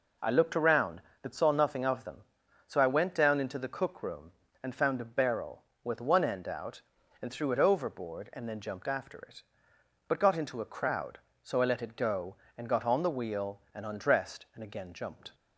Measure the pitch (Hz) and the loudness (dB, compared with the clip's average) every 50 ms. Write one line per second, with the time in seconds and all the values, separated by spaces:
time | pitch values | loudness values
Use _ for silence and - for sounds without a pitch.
0 | _ _ _ _ - 113 120 143 165 - - 165 151 160 156 143 110 90 82 87 | _ _ _ _ -2 2 4 4 2 4 0 2 4 4 4 4 2 0 -4 -12
1 | _ _ _ _ - 131 - - 165 151 147 147 151 139 - 135 127 131 127 117 | _ _ _ _ -12 -12 -2 2 2 4 4 4 2 2 2 -2 -2 -2 -2 -2
2 | - 90 69 - - _ _ _ _ _ _ _ _ _ - 143 135 131 131 147 | -6 -12 -12 -14 -20 _ _ _ _ _ _ _ _ _ 2 4 4 6 6 2
3 | 175 190 - - 151 147 147 143 135 127 - 131 127 123 - - 185 175 - - | 2 2 2 4 4 4 4 2 0 -2 -4 -6 -6 -6 -2 -2 -2 -2 -2 -6
4 | - 95 82 73 73 87 _ _ _ _ _ _ - 131 120 - 143 139 135 120 | -8 -6 -6 -8 -12 -20 _ _ _ _ _ _ -10 -10 -2 0 0 0 0 -2
5 | 117 113 117 - 131 127 117 101 82 73 62 - _ _ _ _ _ 120 113 - | -6 -4 0 2 2 2 2 0 -4 -8 -10 -16 _ _ _ _ _ -4 -4 -2
6 | 120 135 170 185 170 123 101 95 87 98 85 78 87 110 120 - _ _ _ _ | 2 4 4 4 4 2 -2 -4 -6 -6 -6 -6 -6 -8 -10 -12 _ _ _ _
7 | _ _ _ _ - 123 - - 156 139 123 123 151 196 202 165 139 110 - - | _ _ _ _ -10 -10 -6 -4 -2 0 4 4 4 4 4 2 -2 -8 -8 -8
8 | 92 82 82 90 107 - - 135 120 113 110 104 101 110 95 95 - 143 135 135 | -10 -8 -8 -10 -12 -12 -10 -8 -8 -6 -6 -6 -6 -8 -8 -6 -6 -6 -6 -6
9 | 127 - - - - - - - _ _ _ _ _ _ _ _ _ _ _ _ | -8 -12 -16 -18 -18 -18 -20 -20 _ _ _ _ _ _ _ _ _ _ _ _
10 | _ _ 165 - 202 196 180 165 151 127 - 120 104 - - - - 143 135 95 | _ _ 0 4 4 4 4 4 -4 -4 -4 -6 -8 -8 -6 -4 -2 -2 -2 -2
11 | 69 65 - - _ _ _ _ _ - - 127 127 123 123 - 120 110 113 - | -4 -8 -12 -18 _ _ _ _ _ -2 2 2 4 2 2 -2 -2 -10 -4 -2
12 | 127 110 104 95 87 92 101 _ _ - _ - 120 117 123 110 113 120 120 143 | 0 0 0 -2 -4 -6 -10 _ _ -18 _ -12 -2 0 0 0 2 2 2 2
13 | 175 175 147 127 120 110 104 101 101 101 101 - _ _ _ 107 104 107 104 101 | 2 0 0 0 -2 -2 -2 -2 -2 -4 -6 -10 _ _ _ -10 -8 -6 -8 -2
14 | - 147 131 101 92 - - - - _ _ 113 110 104 - 104 92 90 87 - | 4 4 4 4 4 -4 -14 -18 -20 _ _ -14 -12 -10 -8 -10 -10 -10 -10 -8
15 | 120 95 78 - - - _ _ _ _ _ | -8 -8 -8 -12 -18 -20 _ _ _ _ _